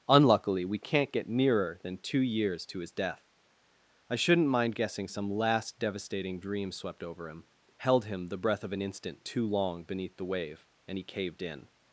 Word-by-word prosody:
Unluckily 110 -9 +8
we 105 +3 -2
can't 140 +3 +2
get - - -2
nearer 120 -3 +3
than 90 +1 -7
two 130 +8 0
years 110 -8 0
to 95 - -8
his 85 - -8
death. - - -3 0.9
I 120 - 0
shouldn't 170 +5 +6
mind 120 -4 +3
guessing 105 -3 -2
some 100 -1 -4
last 115 +1 +1
devastating 95 -3 -4
dream 100 0 -4
swept - - -8
over 85 -1 -9
him, 80 +1 -15 0.3
held 130 -4 +4
him 95 -4 -6
the 100 - -6
breath 105 +2 0
of - - -7
an 100 0 -3
instant 100 0 -7
too 120 -3 -1
long 95 -4 -1
beneath 95 +1 -7
the 95 - -6
wave, 90 -4 -5 0.2
and 95 - -6
he 95 - -6
caved 95 -5 -6
in. - - -8
100 Hz, 190 wpm, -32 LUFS, 95-115 Hz, 0.9 s, Unluckily